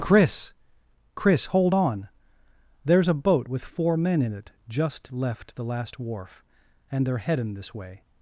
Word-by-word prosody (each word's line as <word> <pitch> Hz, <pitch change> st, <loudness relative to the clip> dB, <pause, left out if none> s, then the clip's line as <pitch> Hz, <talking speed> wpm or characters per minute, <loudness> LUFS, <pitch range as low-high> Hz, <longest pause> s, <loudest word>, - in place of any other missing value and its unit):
"Chris! 200 Hz, -3 st, +5 dB, 0.6 s
Chris 190 Hz, -7 st, +3 dB
hold 185 Hz, 0 st, +3 dB
on! 125 Hz, -, +1 dB, 0.8 s
There's 175 Hz, +3 st, +5 dB
a -, -, +5 dB
boat 145 Hz, -4 st, +2 dB
with 130 Hz, 0 st, -5 dB
four 165 Hz, -1 st, -1 dB
men 170 Hz, -2 st, +2 dB
in 115 Hz, -4 st, -1 dB
it 100 Hz, +1 st, -13 dB, 0.2 s
just 140 Hz, +3 st, -3 dB
left 125 Hz, -2 st, -5 dB
the 120 Hz, -, -7 dB
last 120 Hz, 0 st, -6 dB
wharf, 115 Hz, -7 st, -10 dB, 0.5 s
and 135 Hz, -1 st, 0 dB
they're 130 Hz, -1 st, -1 dB
headin' 120 Hz, -5 st, -2 dB
this 100 Hz, +2 st, -11 dB
way! 95 Hz, -3 st, -13 dB
130 Hz, 160 wpm, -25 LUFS, 115-170 Hz, 0.8 s, Chris